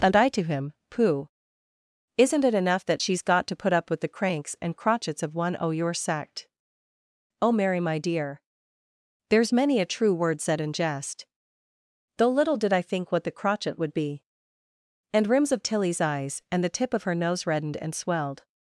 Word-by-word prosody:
And 190 +1 +6
I 225 +6 +8
to 235 -6 -1
him: 145 -4 -4 0.2
'Pooh! 160 - +1 0.9
Isn't 270 +4 +5
it 250 -4 +4
enough 185 -1 +2
that 170 -4 +1
she's 185 -2 +1
got 180 +1 +2
to 190 - -4
put 195 +1 0
up 170 -1 +1
with 165 - -1
the 160 -2 -6
cranks 175 -7 -2
and 170 -1 -5
crotchets 220 -9 -1
of 160 0 -4
one 175 +1 -1
o' 165 -1 -1
YOUR 170 +2 -1
sect?' 170 - -4 0.9
Oh 225 - +5
Mary, 190 -5 +2
my 160 -2 -1
dear, 150 -3 -3 0.9
there's 220 0 +5
many 255 -1 +4
a - - +2
true 205 +2 +2
word 165 -3 0
said 160 -2 0
in 150 0 -3
jest. 155 - -4 0.9
Though 230 +2 +5
little 295 +2 +3
did 210 -3 0
I 185 - +5
think 180 0 -5
what 175 -2 0
the 170 - -4
crotchet 205 +1 -2
would 160 -3 -3
be." 145 -3 -4 0.9
And 215 0 +4
rims 275 +5 +4
of 255 -6 0
Tilly's 185 -6 0
eyes 145 -3 -2
and 180 0 0
the 180 - +1
tip 255 +7 -3
of 225 -5 0
her 180 -2 -1
nose 175 +1 -1
reddened 155 -2 -2
and 160 0 -7
swelled. 155 -6 -3
175 Hz, 195 wpm, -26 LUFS, 160-215 Hz, 0.9 s, I